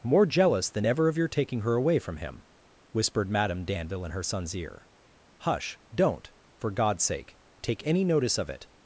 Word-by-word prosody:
"More 155 - +6
jealous 175 - +4
than 105 0 -2
ever 145 +8 +4
of 160 0 +1
your 165 0 +2
taking 130 -6 -2
her 115 +2 +1
away 150 +6 +3
from 85 -3 -9
him!" - - -11 0.4
whispered 110 -2 +1
Madame 100 -4 0
Danville 90 0 -5
in 85 - -8
her 95 +1 -6
son's 90 -3 -3
ear. 85 -4 -10 0.5
"Hush! - - -2
don't, - - +1 0.3
for 110 - -4
God's 105 -3 +1
sake, - - -1 0.2
take 115 +4 -4
any 170 +5 +3
notice 150 - +3
of - - -4
it - - -11
110 Hz, 190 wpm, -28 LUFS, 95-150 Hz, 0.5 s, More